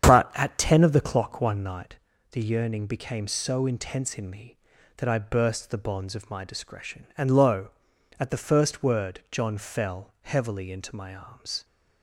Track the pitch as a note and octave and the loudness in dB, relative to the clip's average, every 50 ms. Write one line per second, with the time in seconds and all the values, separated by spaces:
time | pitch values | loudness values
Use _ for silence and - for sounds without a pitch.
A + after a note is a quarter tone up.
0 | - - B2+ A#2+ - - - - C#3 - - - - - D3+ D#3 E3+ E3 C#3 C#3+ | 10 10 8 8 6 2 -4 -4 -4 -4 -2 -4 2 4 6 8 8 8 6 4
1 | - - - C3 G2+ - - - B2+ A2+ G2+ G2+ G2 F#2+ F#2 F2+ F2 - - _ | 2 4 0 0 0 0 -4 -2 -2 0 0 -2 -4 -6 -8 -10 -12 -16 -20 _
2 | _ _ _ _ _ _ - B2 A2 G#2+ A2+ A2+ A#2 A2+ A2 G#2+ G#2 G#2 A#2 - | _ _ _ _ _ _ -8 -6 -2 -2 -2 -2 -2 -2 -4 -6 -6 -6 -8 -8
3 | - - B2 A2 G#2 G2+ - - - - B2+ C3 C3 C3 B2 A#2 - - - C3 | -8 -8 -6 -6 -4 -4 -6 -6 -4 -2 -2 0 0 -2 -2 -4 -6 -6 -4 -4
4 | C3 - - - G2+ F#2 F#2+ G#2 A2+ A#2+ _ _ _ _ _ _ _ _ _ - | -4 -4 -6 -8 -10 -10 -10 -12 -16 -20 _ _ _ _ _ _ _ _ _ -4
5 | B2 B2 A2+ A2 G#2 - - A#2+ A#2 A#2 A2 - - _ - G#2 G#2 G#2+ G2 F#2+ | -2 0 0 -2 -2 0 0 2 2 2 0 -4 -8 _ -8 -6 -4 -4 -4 -4
6 | F#2+ F#2+ - A2 - - G#2+ F#2+ G2 - - - - - - - - - - - | -6 -8 -8 -10 -10 -10 -12 -12 -12 -10 -12 -12 -12 -12 -16 -14 -14 -14 -14 -14
7 | - _ _ - C#3 C3 C3 C3+ C#3 B2+ G#2 F#2+ G2 - _ _ _ _ _ _ | -18 _ _ -4 2 4 6 8 6 6 4 0 -4 -12 _ _ _ _ _ _
8 | _ _ - - C3 - - C3 - - D3+ D3 D3+ C#3+ - - - C3 A#2 A2 | _ _ -8 -8 -6 -4 -4 -8 0 4 4 4 4 2 -2 -2 0 0 0 0
9 | G2 F#2 F2+ - _ _ - - A#2+ A2 G#2+ G2 - - - B2 G#2+ F#2+ F2+ F#2 | -2 -6 -10 -14 _ _ -4 -4 -2 -2 -4 -6 -8 -8 -4 -4 -4 -4 -6 -10
10 | G2+ _ _ _ _ - - C#3 A#2 A#2 G2+ G2 F#2 F#2 F#2+ F#2+ - - - G#2 | -14 _ _ _ _ -2 -2 -2 -2 -2 -6 -8 -8 -8 -10 -10 -12 -12 -12 -12
11 | F#2+ F#2+ F#2+ F#2+ - - G#2 - _ - - - - _ _ _ _ _ _ _ | -12 -12 -14 -16 -18 -18 -20 -18 _ -10 -10 -10 -10 _ _ _ _ _ _ _